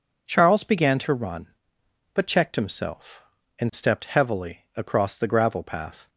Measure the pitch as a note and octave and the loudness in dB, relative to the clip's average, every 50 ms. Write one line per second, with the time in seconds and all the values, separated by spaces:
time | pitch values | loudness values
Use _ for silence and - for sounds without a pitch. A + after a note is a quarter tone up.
0 | _ _ _ _ _ - - - F3 E3+ G3+ G#3 - - A3+ D#3+ D#3+ C#3 C3+ C3 | _ _ _ _ _ -2 4 4 6 6 6 2 2 -2 0 2 2 2 2 0
1 | - - C#3+ A#2+ A#2 F#2 E2+ E2 E2 _ _ _ _ _ _ _ _ _ _ _ | 0 -2 -2 -2 -4 -8 -8 -10 -12 _ _ _ _ _ _ _ _ _ _ _
2 | _ _ _ - F#3 - - F#3 D#3 - - - A2 F2+ - - - E2 D#2+ _ | _ _ _ -4 -2 2 0 0 0 0 -2 -4 -4 -4 -4 -6 -6 -6 -8 _
3 | - - - - _ _ _ _ _ _ _ _ A#2+ A#2 - - - B2+ A2 - | -18 -20 -20 -20 _ _ _ _ _ _ _ _ -4 -2 -2 0 0 0 0 0
4 | - - - D3+ C#3 A#2+ A2 F#2 F2+ F2 F#2 _ _ _ _ A2+ G#2 - - A2 | -4 0 2 2 2 2 -2 -6 -6 -10 -12 _ _ _ _ -10 -8 -2 0 0
5 | G2 G2 - - A#2 G#2 A2+ A2+ A2+ A2+ - F2+ E2 - - E2 D#2 E2 - - | 0 0 -2 -4 -2 0 2 2 2 2 0 -4 -8 -8 -10 -10 -10 -10 -14 -18
6 | - _ _ | -20 _ _